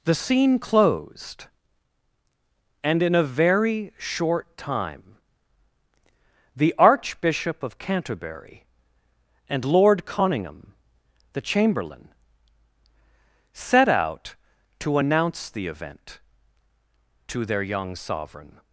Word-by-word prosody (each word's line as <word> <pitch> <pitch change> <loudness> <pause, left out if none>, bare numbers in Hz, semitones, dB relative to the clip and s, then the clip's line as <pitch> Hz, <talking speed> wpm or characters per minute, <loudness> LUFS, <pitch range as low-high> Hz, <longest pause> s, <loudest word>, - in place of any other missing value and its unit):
the 165 0 +2
scene 260 - +3
closed, 215 - 0 1.4
and 160 +3 +2
in 175 0 +1
a 170 0 +5
very 190 - +1
short 170 0 -3
time 95 - -7 1.4
the 150 +5 +2
Archbishop 165 - +3
of 125 -5 -8
Canterbury 115 - -7 0.8
and 135 -3 -4
Lord 185 +6 +5
Conyngham, 145 - -3 0.6
the - - -5
Chamberlain, 205 - -1 1.4
set 255 +2 +4
out - - -1 0.4
to 145 -2 -1
announce 155 +4 0
the 100 -5 -8
event 75 -1 -14 1.1
to 120 -2 -5
their 105 -2 -2
young 95 -2 -6
Sovereign. 75 -3 -10
160 Hz, 90 wpm, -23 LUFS, -, 1.4 s, a